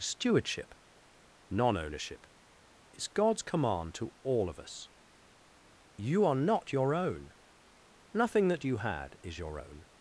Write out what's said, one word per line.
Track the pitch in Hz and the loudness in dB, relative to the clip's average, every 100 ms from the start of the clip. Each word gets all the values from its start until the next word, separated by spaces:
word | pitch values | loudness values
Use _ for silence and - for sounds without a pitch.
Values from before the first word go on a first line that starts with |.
Stewardship, | - - 247 180 - - - - - - - - - - - | -6 -2 4 4 2 -8 -10 -18 -20 -20 -20 -20 -20 -20 -4
non | 98 123 98 | 2 2 2
ownership, | 76 73 - - - - - - - - - | -4 -8 -10 -12 -18 -20 -20 -20 -20 -20 -20
is | - - | -12 -4
God's | - 214 220 | 2 2 2
command | - 170 123 90 82 | -2 0 2 0 -4
to | - 98 - | -8 -10 -6
all | 131 123 92 | 0 0 0
of | 76 | -4
us. | - - - - - - - - - - - - - | -14 -16 -18 -20 -20 -20 -20 -20 -20 -20 -20 -20 -20
"You | - 107 185 | -10 -2 2
are | 190 | 4
not | 131 160 214 - | 4 2 0 0
your | 139 131 | 0 2
own. | 160 185 78 71 - - - - - - - - | 0 -2 -4 -10 -20 -20 -20 -20 -20 -20 -20 -6
Nothing | 208 233 220 190 | 0 2 4 4
that | 175 | 2
you | 135 117 | 0 0
had | 110 80 69 - | -2 -4 -8 -12
is | 90 82 | -12 -8
your | 80 | -8
own. | 76 69 73 - - | -8 -12 -18 -20 -20